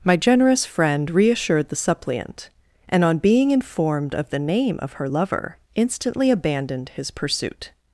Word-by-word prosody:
My 180 -2 +5
generous 255 +7 +5
friend 150 -2 0
reassured 185 - +2
the - - -7
suppliant, - - -4 0.4
and 180 -2 +4
on 165 -1 +2
being 245 - +4
informed 155 - -1
of 150 -4 -5
the 140 - -3
name 185 - -1
of 135 - -8
her 140 - -6
lover, 155 +8 -3 0.2
instantly 250 +3 0
abandoned 135 - -2
his - - -8
pursuit. - - -4
170 Hz, 150 wpm, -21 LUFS, 145-240 Hz, 0.4 s, My